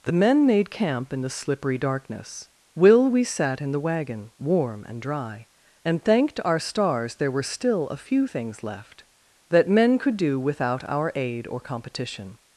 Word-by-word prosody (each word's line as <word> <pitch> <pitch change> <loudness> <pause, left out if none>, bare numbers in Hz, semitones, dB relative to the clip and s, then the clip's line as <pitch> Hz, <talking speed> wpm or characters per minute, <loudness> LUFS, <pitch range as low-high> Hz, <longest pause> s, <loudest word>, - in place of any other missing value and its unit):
The - - -3
men 245 - +5
made 205 -5 +3
camp 135 - -3
in 135 - -4
the 130 - -5
slippery 135 -1 -3
darkness, 135 -4 -6 0.3
will 220 +9 +8
we 250 -1 +3
sat 150 - -2
in 140 -1 -4
the 145 - -2
wagon, 140 -9 -5
warm 135 - -1
and 115 +3 -12
dry, 115 -5 -8 0.4
and 165 0 -1
thanked 250 +8 +3
our 165 -2 +1
stars 155 - -1
there 145 -2 -1
were 135 +1 -2
still 210 - -1
a - - -8
few 270 - 0
things 115 - -6
left 105 -3 -12 0.5
that 170 0 +5
men 230 +5 +5
could 260 -2 -1
do 150 -8 0
without 130 -2 -3
our 150 +3 -1
aid 120 -3 -5
or 125 - -7
competition. 115 -4 -10
145 Hz, 175 wpm, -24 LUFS, 125-195 Hz, 0.5 s, will